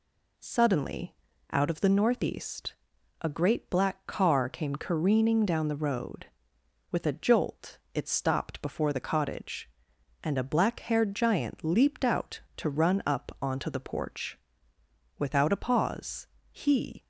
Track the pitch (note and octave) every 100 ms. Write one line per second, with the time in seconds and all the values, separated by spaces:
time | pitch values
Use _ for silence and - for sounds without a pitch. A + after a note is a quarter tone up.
0 | _ _ _ _ - - A#3 E3 - -
1 | - _ _ _ _ C#3 D3 D#3+ F#3+ G3
2 | G#3+ B3 D#3 - - - - _ _ _
3 | _ _ D#3+ C#3+ F3+ A#3 _ F3 G3 -
4 | - - F#3 C#3 B2+ - D3 C#3+ - D#3+
5 | F3+ A3 A3 A3+ G3+ D#3+ D#3 D3 D3+ B2+
6 | - - - _ _ _ _ _ _ F3
7 | D#3 - - A3+ - - - - _ -
8 | - - E3+ C#3+ - - - - D3+ C#3+
9 | - D#3 C#3+ - - - - _ _ _
10 | _ _ D#3+ C3 C3+ D3+ G#3 - - A3+
11 | G#3+ G3 A#3 F#3+ B2 - D#3 F#3 C#4+ -
12 | B3 E3 - - - - D3+ C#3+ E3 F#3+
13 | - C3+ - - C3+ C3 - C3+ - -
14 | - - - - _ _ _ _ _ _
15 | _ _ C#3 C#3+ D3+ G3 - A#3+ C3+ -
16 | - - - _ _ - - C4+ A1+ -